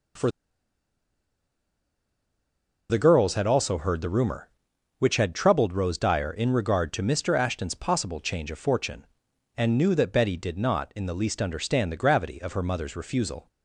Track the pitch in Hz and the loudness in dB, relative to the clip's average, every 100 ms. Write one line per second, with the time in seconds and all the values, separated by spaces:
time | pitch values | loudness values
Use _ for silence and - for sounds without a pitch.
0 | _ - 127 - _ _ _ _ _ _ | _ -4 -4 -4 _ _ _ _ _ _
1 | _ _ _ _ _ _ _ _ _ _ | _ _ _ _ _ _ _ _ _ _
2 | _ _ _ _ _ _ _ _ - 113 | _ _ _ _ _ _ _ _ -4 4
3 | 151 156 95 - 101 135 - 90 85 85 | 6 6 4 0 2 2 0 -2 0 -2
4 | 85 107 117 64 - _ _ _ _ _ | -2 0 -2 -4 -12 _ _ _ _ _
5 | 135 - 101 - 185 175 107 92 92 85 | 0 2 -2 2 4 4 4 0 0 0
6 | 104 80 76 85 120 127 104 95 80 - | 0 0 -2 -2 0 0 2 0 0 -2
7 | 98 147 - 147 127 - 87 - - 175 | -2 -2 0 0 0 -4 -8 -6 -2 -2
8 | 98 80 - 87 76 78 - 123 - 71 | -2 -8 -6 -6 -6 -4 0 0 -2 -10
9 | _ _ _ _ _ - 117 117 185 165 | _ _ _ _ _ -2 2 4 4 2
10 | 104 123 110 85 90 85 123 90 69 - | 2 2 2 -2 -6 -2 -2 -2 -4 -6
11 | 92 87 107 - 98 80 - 139 90 80 | -6 -2 -2 -2 -4 -4 0 0 0 0
12 | 131 143 78 65 90 98 90 90 73 85 | 2 2 0 -8 -6 -4 -2 -4 -6 -10
13 | - 131 95 67 - _ | -6 -4 -4 -6 -14 _